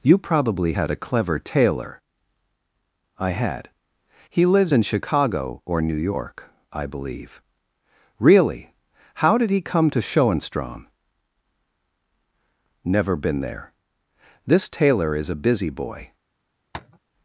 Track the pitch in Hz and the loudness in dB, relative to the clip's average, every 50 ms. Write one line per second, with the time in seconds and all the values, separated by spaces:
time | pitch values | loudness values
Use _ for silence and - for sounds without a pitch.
0 | - 127 180 196 - - 170 151 131 120 98 87 87 82 78 101 82 71 71 - | 6 6 4 4 4 0 0 0 0 0 0 0 -2 0 0 0 -2 -2 -2 -6
1 | - - 131 117 101 87 80 73 _ - - 151 127 104 78 64 57 53 - - | -4 -4 -2 -2 0 0 -2 -4 _ -4 0 2 2 2 2 -2 -8 -12 -14 -20
2 | _ _ _ _ _ _ _ _ _ _ _ _ _ _ _ _ _ _ _ _ | _ _ _ _ _ _ _ _ _ _ _ _ _ _ _ _ _ _ _ _
3 | _ _ _ - 95 92 87 95 123 95 69 57 - - _ _ _ _ _ _ | _ _ _ -6 -4 -4 -2 -2 -4 -4 -4 -8 -12 -18 _ _ _ _ _ _
4 | _ _ _ _ - _ _ 170 175 180 185 196 196 165 151 120 107 - - 101 | _ _ _ _ -20 _ _ 2 2 4 4 4 4 4 2 2 2 0 -2 -4
5 | - - 156 143 143 123 95 78 67 64 60 - _ - 87 82 80 80 78 76 | -4 -2 0 0 0 0 -2 -4 -6 -6 -10 -12 _ -4 -2 -2 0 0 -2 -2
6 | 80 98 98 69 60 - _ - - - _ _ _ _ - 73 73 71 69 69 | -2 -4 -4 -6 -8 -8 _ -20 -20 -20 _ _ _ _ -10 -8 -8 -8 -8 -10
7 | 69 67 62 71 67 - - - _ _ _ _ _ _ _ _ _ _ _ _ | -8 -8 -10 -10 -14 -16 -20 -20 _ _ _ _ _ _ _ _ _ _ _ _
8 | _ _ _ _ 107 147 196 196 156 98 64 60 - _ _ _ _ _ _ _ | _ _ _ _ 6 6 6 6 6 2 -2 -6 -14 _ _ _ _ _ _ _
9 | _ _ _ - - 160 208 247 240 202 196 196 180 - - 170 160 151 - 123 | _ _ _ 0 2 2 4 2 2 0 0 -2 -2 0 2 2 2 4 2 0
10 | 107 - - 160 131 110 90 76 - - - 78 67 60 57 57 - _ _ _ | -4 0 0 2 2 2 2 0 -4 -4 -6 -6 -6 -6 -12 -16 -18 _ _ _
11 | _ _ _ _ _ _ _ _ _ _ _ _ _ _ _ _ _ _ _ _ | _ _ _ _ _ _ _ _ _ _ _ _ _ _ _ _ _ _ _ _
12 | _ _ _ _ _ _ _ _ _ _ _ _ _ _ _ _ _ 87 95 104 | _ _ _ _ _ _ _ _ _ _ _ _ _ _ _ _ _ 0 0 0
13 | 95 98 90 76 73 87 73 69 67 60 57 50 50 - _ _ _ _ _ _ | 2 0 -2 -2 -2 -2 -2 -2 -4 -6 -10 -12 -16 -20 _ _ _ _ _ _
14 | _ _ _ _ _ - _ _ _ - 151 190 - - - - 156 143 131 101 | _ _ _ _ _ -20 _ _ _ 0 2 2 2 -4 -2 0 2 2 4 2
15 | 82 78 76 76 78 80 85 76 73 120 123 98 101 78 65 71 69 58 57 - | 0 0 -2 -2 -4 -4 -6 -2 0 0 0 0 -2 -6 -6 -6 -10 -10 -10 -14
16 | - - _ _ _ _ _ _ _ _ _ _ _ _ _ - - _ _ _ | -18 -20 _ _ _ _ _ _ _ _ _ _ _ _ _ -16 -16 _ _ _
17 | _ _ _ _ | _ _ _ _